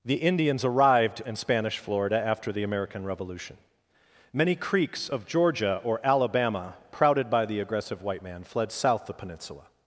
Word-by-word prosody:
The 135 +3 +1
Indians 160 -6 +2
arrived 125 -3 +5
in 115 -3 -7
Spanish 115 -1 0
Florida 100 +1 -1
after 110 -1 -2
the 105 0 -4
American 100 -1 -4
Revolution. 95 -2 -9 0.8
Many 160 +7 +3
Creeks 175 -1 -1
of 135 -7 -5
Georgia 160 - +1
or 115 -1 -1
Alabama, 120 -9 +1 0.2
crowded 140 -5 +3
by 115 -2 +3
the 105 -1 -4
aggressive 100 -2 -5
white 95 -1 -5
man, 90 -1 -13
fled - - -4
south - - +1
the - - -9
peninsula. - - -14
110 Hz, 160 wpm, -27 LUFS, 100-135 Hz, 0.8 s, arrived